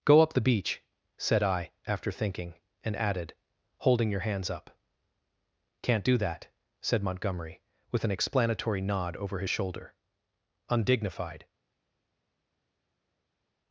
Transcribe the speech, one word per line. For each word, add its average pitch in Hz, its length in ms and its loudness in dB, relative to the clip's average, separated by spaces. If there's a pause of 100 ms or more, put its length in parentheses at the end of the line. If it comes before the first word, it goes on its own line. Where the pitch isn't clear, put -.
"Go 151 180 8
up 156 120 2
the 127 80 4
beach," 110 400 0 (360)
said 107 260 2
I, 92 280 -2 (140)
after 107 260 -2
thinking, 90 440 -4 (280)
and 107 120 -2
added, 92 400 -4 (420)
"holding 117 320 2
your 101 120 -2
hands 101 280 -4
up." - 260 -8 (1080)
"Can't 110 220 0
do 127 140 4
that," 87 300 -4 (320)
said 107 240 -2
Montgomery, 90 580 -4 (300)
with 113 140 -2
an 101 60 0
explanatory 113 680 0
nod 95 380 -2
over 95 220 -4
his 95 100 -4
shoulder. - 460 -4 (760)
"Undignified." 104 760 0 (2250)